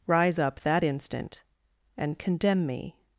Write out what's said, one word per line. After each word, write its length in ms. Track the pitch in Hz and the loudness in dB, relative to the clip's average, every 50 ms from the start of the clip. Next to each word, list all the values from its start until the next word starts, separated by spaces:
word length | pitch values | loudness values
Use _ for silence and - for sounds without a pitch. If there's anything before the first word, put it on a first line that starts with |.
| _ | _
Rise 320 | - 170 170 175 180 170 165 | 2 2 4 4 2 2 2
up 220 | 151 135 - - | 0 0 -2 -2
that 220 | - 151 156 175 170 | 0 0 2 2 2
instant 600 | 151 139 135 - - - 120 117 - - - _ _ _ _ _ _ _ _ _ _ _ | 2 0 -2 -6 -8 -8 -8 -8 -8 -12 -18 _ _ _ _ _ _ _ _ _ _ _
and 220 | - - 147 151 - | -6 -4 -4 -4 -4
condemn 480 | - 196 175 160 - 202 196 185 170 | -2 -2 0 2 2 2 2 2 0
me! 340 | 139 127 - - 160 - _ _ _ _ | -2 -4 -6 -8 -12 -14 _ _ _ _